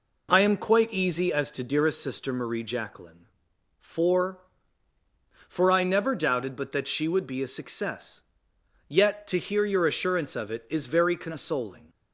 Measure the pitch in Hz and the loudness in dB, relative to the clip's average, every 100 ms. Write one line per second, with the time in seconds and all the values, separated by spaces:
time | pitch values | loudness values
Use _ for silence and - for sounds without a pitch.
0 | _ _ - 185 208 202 - 220 226 190 | _ _ 2 4 4 2 4 4 4 0
1 | 185 156 180 147 139 - 123 143 156 143 | 2 2 2 0 -2 -4 -2 2 2 0
2 | 143 - 135 127 117 117 110 120 107 - | -4 -4 -4 -4 -2 -4 -4 -6 -6 -12
3 | 87 85 87 _ _ _ _ _ - - | -20 -20 _ _ _ _ _ _ -10 0
4 | 175 180 185 190 _ _ _ _ _ _ | 2 2 0 -6 _ _ _ _ _ _
5 | _ _ _ _ _ - 185 185 185 190 | _ _ _ _ _ 2 4 4 2 0
6 | 214 220 147 123 131 127 135 143 139 - | 0 0 0 0 -2 -6 -4 -4 -2 -2
7 | 160 185 143 131 131 - 147 - 196 104 | 0 -2 -2 -6 -4 -6 -6 -4 -4 -8
8 | - - _ _ _ _ _ _ _ 151 | -14 -18 _ _ _ _ _ _ _ 4
9 | 208 202 - 180 - 208 208 196 160 - | 4 2 -4 -4 -2 -2 2 2 2 2
10 | 185 180 143 123 104 117 - 156 135 165 | 0 -2 -2 -6 -4 -8 -4 -4 0 2
11 | 175 175 170 165 - 147 110 90 78 _ | 2 0 -6 -8 -4 -4 -4 -12 -20 _
12 | _ | _